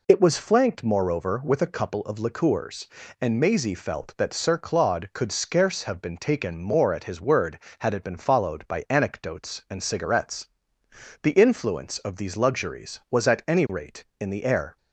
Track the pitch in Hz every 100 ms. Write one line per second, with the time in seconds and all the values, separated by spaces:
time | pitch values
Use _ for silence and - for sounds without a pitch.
0 | - 190 180 - - 220 262 - 113 101
1 | 92 85 92 113 135 135 165 - 101 104
2 | - 107 113 - 165 101 - - - -
3 | - - 123 113 165 226 117 87 - 76
4 | - - 104 - - 165 - 165 123 85
5 | 95 - 117 - - 165 190 - - 92
6 | 90 85 - 147 92 82 92 151 117 78
7 | - 87 110 143 85 - - - 113 101
8 | 98 90 - 131 90 78 - 85 - 139
9 | 117 - - 82 - - _ 95 - 101
10 | 82 113 - - - _ _ _ _ -
11 | - - 151 180 240 233 113 78 65 -
12 | 104 90 98 101 127 127 92 64 - -
13 | _ 123 117 117 - 170 135 90 73 -
14 | - _ 98 98 - 110 71 _ _